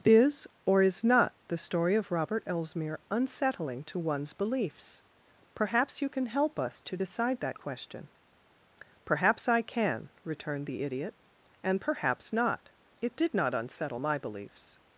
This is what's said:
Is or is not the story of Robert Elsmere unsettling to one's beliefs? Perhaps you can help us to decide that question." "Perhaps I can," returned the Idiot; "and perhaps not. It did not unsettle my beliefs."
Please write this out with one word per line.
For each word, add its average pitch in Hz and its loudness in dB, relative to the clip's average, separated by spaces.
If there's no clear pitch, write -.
Is 226 6
or 190 6
is 190 2
not 233 4
the 170 -2
story 175 0
of 220 -2
Robert 175 -2
Elsmere 160 -4
unsettling 214 -2
to - -6
one's 151 -2
beliefs? 220 -4
Perhaps 226 0
you 277 -2
can 262 -2
help 285 0
us 127 -4
to - -8
decide 233 -2
that 135 -4
question." - -10
"Perhaps 180 2
I 233 2
can," 160 -2
returned 147 -6
the 135 -4
Idiot; 139 -4
"and 190 2
perhaps - -2
not. 220 -2
It 240 -4
did 339 0
not 139 2
unsettle 123 -4
my 147 0
beliefs." 104 -10